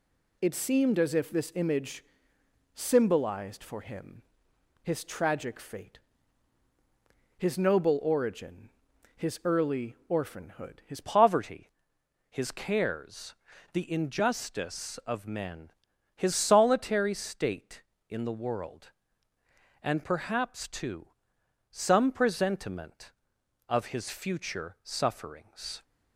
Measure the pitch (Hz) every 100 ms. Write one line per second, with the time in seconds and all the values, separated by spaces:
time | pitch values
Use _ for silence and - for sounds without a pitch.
0 | _ _ _ _ 180 - - 269 269 190
1 | 160 156 147 170 - 180 170 143 135 -
2 | _ _ _ _ _ _ _ - - 247
3 | 220 165 117 98 104 - - 113 - 98
4 | 98 110 _ _ _ _ _ _ - 165
5 | - - 160 151 123 - - 101 92 -
6 | _ _ _ _ _ _ _ _ _ _
7 | _ _ _ _ 180 185 185 196 165 147
8 | 156 156 120 - 87 90 101 _ _ _
9 | _ _ 165 - 180 165 151 135 117 -
10 | _ 170 139 95 90 - - - _ 170
11 | - 202 226 165 - - - _ _ _
12 | _ _ _ - 127 - - 214 143 78
13 | 69 - - - _ - - 180 - 165
14 | 151 - 220 233 - - 87 - - -
15 | - 117 101 107 95 82 80 _ _ _
16 | _ - 185 - - 208 233 254 - 214
17 | 202 196 - - 139 92 _ - _ _
18 | _ 113 117 110 120 110 85 104 - _
19 | _ _ _ _ _ _ _ _ 147 151
20 | - 175 - 226 254 - - - 135 85
21 | - _ _ _ _ _ _ - - 190
22 | 262 - 247 175 190 196 - 90 80 _
23 | - _ _ _ _ _ - 120 - 123
24 | - - 190 175 - 95 82 - - -
25 | 127 - 76 76 - - - - _ _
26 | _